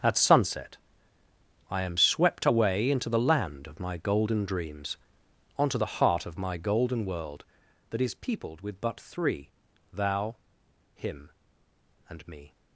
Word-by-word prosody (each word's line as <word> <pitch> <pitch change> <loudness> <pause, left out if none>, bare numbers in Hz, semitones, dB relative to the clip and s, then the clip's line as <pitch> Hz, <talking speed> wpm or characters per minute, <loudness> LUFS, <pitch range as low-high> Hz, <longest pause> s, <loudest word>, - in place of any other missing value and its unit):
At - - +3
sunset, - - +5 0.9
I 95 0 -2
am 90 -2 -5
swept 90 - +5
away 110 0 +3
into 135 -4 0
the 115 0 +2
land 105 - +1
of 75 0 -16
my 90 -1 -5
golden 105 +4 0
dreams, 80 -6 -5 0.6
onto - - +2
the - - +1
heart - - +2
of 80 - -10
my 95 -1 -3
golden 110 +6 0
world 80 -6 -7 0.5
that 115 - -3
is 125 - 0
peopled 95 - -6
with 100 -1 -9
but 115 -1 -3
three 70 - -3 0.4
Thou, 100 +3 -1 0.6
Him, 70 0 -8 0.8
and - - -14
Me. 75 -1 -16
95 Hz, 140 wpm, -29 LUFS, 80-115 Hz, 0.9 s, sunset